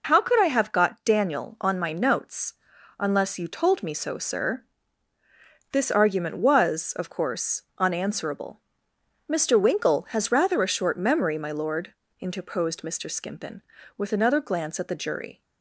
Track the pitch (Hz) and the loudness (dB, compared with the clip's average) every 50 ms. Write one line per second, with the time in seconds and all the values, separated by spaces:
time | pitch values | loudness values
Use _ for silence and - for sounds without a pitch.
0 | - - 294 359 - - 494 466 392 320 262 240 202 - - 185 180 - - _ | 2 4 4 4 4 4 4 4 4 4 4 2 0 2 2 2 2 2 0 _
1 | _ - 214 214 202 180 147 135 120 117 - _ - 190 190 185 175 160 156 175 | _ 2 2 2 2 0 -2 -4 -6 -8 -10 _ -2 0 0 0 -2 -4 -2 0
2 | 220 269 226 - - _ - - - - - _ _ _ _ - - - _ - | 0 2 0 0 -2 _ -12 -10 -10 -10 -10 _ _ _ _ -20 -20 -20 _ -4
3 | 202 202 196 196 190 190 - - 170 165 - - - 359 392 - - 165 151 - | -2 2 2 2 0 0 -4 -6 -8 -8 -4 0 2 2 2 2 0 -6 -6 -6
4 | - 147 - - - - - - 123 151 233 262 _ _ _ _ _ _ _ _ | -6 -6 -6 -6 -6 -6 -4 -2 -2 -2 -4 -4 _ _ _ _ _ _ _ _
5 | _ _ _ _ _ _ _ _ - _ _ _ _ _ - 277 262 - - 208 | _ _ _ _ _ _ _ _ -20 _ _ _ _ _ -2 -2 0 2 4 4
6 | 214 214 185 185 170 160 - 175 185 262 294 254 180 170 156 165 - - - - | 4 4 4 0 -2 -2 -4 2 2 4 6 6 4 4 0 -4 -6 -8 -6 -8
7 | 175 - - - 165 131 120 - - - - - _ _ _ _ 185 185 175 175 | -8 -8 -4 -2 -2 -2 -2 -4 -6 -6 -6 -8 _ _ _ _ 0 0 0 0
8 | 185 202 214 - - 156 143 - - - - _ _ _ _ _ _ _ _ _ | -2 -2 -4 -4 -6 -6 -6 -8 -10 -14 -14 _ _ _ _ _ _ _ _ _
9 | _ _ _ _ _ - 302 311 - - 254 208 185 226 349 415 - 175 151 151 | _ _ _ _ _ -4 -2 -2 2 4 4 6 6 4 2 4 4 4 2 2
10 | - - - 220 196 - 240 254 339 381 370 269 190 190 - - 190 175 - 175 | 0 -2 -4 -4 0 2 2 2 2 2 2 0 0 0 -2 0 0 -2 0 0
11 | 180 226 302 330 214 160 151 156 156 151 151 147 156 156 156 160 190 - _ _ | 0 0 2 2 0 0 -2 -4 -6 -6 -4 -4 -2 -2 -2 -4 -6 -8 _ _
12 | _ _ _ _ - 185 180 196 170 - - 190 170 165 165 - - 160 160 - | _ _ _ _ -8 -8 -6 -8 -10 -6 -4 -2 -2 -2 -2 -6 -8 -8 -8 -8
13 | - 156 - - - - - 160 - - - - _ _ _ - - - _ - | -8 -8 -8 -8 -10 -10 -12 -10 -12 -12 -14 -16 _ _ _ -20 -20 -20 _ -8
14 | 202 196 220 196 220 240 277 302 294 - 196 175 156 156 165 - - - 170 151 | -4 -2 0 2 2 2 2 2 0 -2 -4 -2 -2 -4 -6 -8 -6 -6 -6 -6
15 | - 156 151 - - - - _ _ _ _ _ | -4 -6 -6 -6 -8 -12 -16 _ _ _ _ _